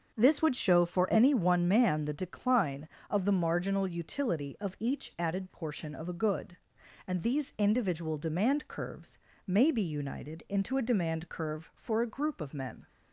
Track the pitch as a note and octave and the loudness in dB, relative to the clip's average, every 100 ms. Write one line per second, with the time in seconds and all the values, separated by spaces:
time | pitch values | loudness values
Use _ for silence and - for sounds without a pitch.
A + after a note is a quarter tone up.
0 | _ - B3 D#4 D#4 B3 - F3 F3 F#3 | _ 4 4 6 2 2 4 4 4 0
1 | - G#3+ B3+ C4+ F3 F3 F3 G#3 A3+ D#3 | 2 4 6 4 2 2 4 4 4 2
2 | D3+ C#3+ F3+ - B3+ B3 D3+ C#3 D#3 - | -2 -4 -8 -6 0 2 0 -4 -12 -18
3 | - G#3 F#3 G3 E3 E3+ F#3 G3 F#3+ E3+ | -4 0 2 2 2 0 0 0 -2 -4
4 | E3 - C4+ D#3+ C#3+ - G3+ - A3+ C4+ | -6 -4 -2 -2 -4 -6 -8 -4 -2 -2
5 | - - E3+ F3+ F#3 - D#3 - D3+ D#3 | -6 -4 -4 -4 -8 -8 -8 -6 -8 -6
6 | E3+ E3+ G#3+ E3 - - _ _ - - | -8 0 0 0 -6 -18 _ _ -20 -16
7 | - F3+ A3 C#4 C#4+ - G3+ A3 G3 D#3+ | -4 -2 0 -2 -4 0 2 2 0 -2
8 | D#3+ D3+ D#3 D#3+ A3+ D4 - - B2+ - | -2 -2 -2 0 2 0 -4 -8 -8 -8
9 | E3+ - _ _ - F#3 D4+ B3 F3 D3 | -16 -20 _ _ -2 2 4 2 -2 -2
10 | C#3 C3+ C3+ D#3+ - G3 F#3+ C4+ A#3 G#3+ | -4 -6 -8 -12 -4 -2 0 -2 0 0
11 | E3 D#3+ D#3+ - D#3 D#3 - _ - G#3+ | 0 -2 -6 -6 -4 -4 -10 _ -4 -2
12 | A#3 - D4+ - C#3 C#3+ C3 E2+ - _ | -2 -2 -4 -4 -8 -6 -6 -8 -20 _
13 | _ | _